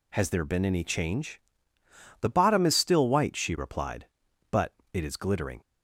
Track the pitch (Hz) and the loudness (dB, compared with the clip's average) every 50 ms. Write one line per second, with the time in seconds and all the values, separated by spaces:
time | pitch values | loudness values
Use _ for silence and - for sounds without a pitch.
0 | _ _ - 113 101 - - 90 80 73 90 90 95 98 92 87 82 - - - | _ _ -2 -2 -2 0 0 -2 -2 -2 -2 0 0 0 0 -2 -2 -4 -4 -4
1 | 82 80 95 131 156 - - _ _ _ _ _ _ _ _ _ _ _ _ - | -2 -2 -4 -4 -6 -8 -14 _ _ _ _ _ _ _ _ _ _ _ _ -20
2 | - - - _ - - - 175 180 214 214 190 180 120 - - - - 180 160 | -20 -20 -10 _ -4 0 2 4 4 6 4 4 4 4 2 2 2 4 4 4
3 | 135 117 127 147 139 85 - - - - 82 73 67 - - - 71 65 60 62 | 4 4 2 2 2 0 -2 -6 -4 -4 -4 -6 -6 -6 -6 -6 -6 -6 -8 -12
4 | - _ _ _ _ _ _ _ _ _ - 110 85 - _ _ _ _ - 92 | -16 _ _ _ _ _ _ _ _ _ 0 0 0 -2 _ _ _ _ -6 -4
5 | 78 71 - - - 95 101 82 73 67 64 58 _ _ _ _ | -4 -4 -8 -6 -2 -2 -2 -2 -4 -8 -10 -14 _ _ _ _